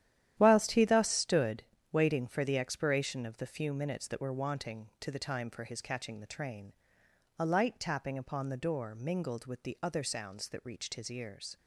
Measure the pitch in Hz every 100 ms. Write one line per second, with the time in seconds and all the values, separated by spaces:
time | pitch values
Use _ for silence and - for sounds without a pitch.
0 | _ _ _ _ 214 214 - 233 220 226
1 | 214 - - 170 117 110 - _ _ 156
2 | 156 147 123 - 135 135 127 - 151 139
3 | 139 131 113 113 123 - 151 139 143 117
4 | - 117 135 131 139 143 - 110 107 _
5 | - 135 - 131 120 - 117 117 - 127
6 | - 107 104 - 139 107 98 _ _ _
7 | _ _ _ - 165 180 240 - - 143
8 | 139 135 127 143 135 127 165 151 110 107
9 | 135 180 143 117 127 123 139 - 175 160
10 | 131 120 104 101 - - 123 104 - -
11 | 110 123 113 98 - -